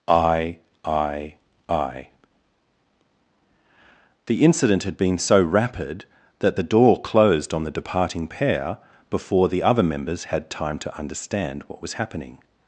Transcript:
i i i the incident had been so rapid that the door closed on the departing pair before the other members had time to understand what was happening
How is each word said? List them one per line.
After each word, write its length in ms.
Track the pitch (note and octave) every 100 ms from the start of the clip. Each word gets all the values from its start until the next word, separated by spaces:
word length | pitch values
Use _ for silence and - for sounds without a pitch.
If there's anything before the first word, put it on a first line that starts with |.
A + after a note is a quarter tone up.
| -
i 500 | E2+ E2 E2 E2 E2 _ _
i 520 | D#2+ D#2 D2+ D2 D2+ _ _ _ -
i 380 | E2 C2+ C2 B1+ _ _ _ _ _ _ _ _ _ _ _ _ _ _ _ _ _ _ _ _ _
the 180 | - A2+
incident 400 | D#3 E3 A#2 F#2
had 140 | G2 E2+
been 220 | F#2 F2+
so 220 | - G#2
rapid 640 | E2+ G2 A#2+ - C#2 E2 - _ _ _
that 180 | G2+
the 80 | F#2
door 380 | E2 A2 B2+ F#2
closed 520 | - A2 G#2+ D#2 D2+
on 120 | D#2+
the 60 | D#2
departing 580 | D2+ - F2+ F2+ E2+ D#2+
pair 480 | - C#3+ D2+ C#2+ G#2 _ _ _
before 380 | G2+ - F#2+ F#2
the 140 | F2+
other 200 | F2 A#2
members 420 | F2 D2 C#2+ F2
had 240 | - D#2+ -
time 300 | - D#2 D2+
to 200 | - -
understand 680 | D2 D2 - G#2 D#2+ C#2+ -
what 140 | -
was 140 | E2+
happening 440 | - A2+ E2+ C2 B1+ _ _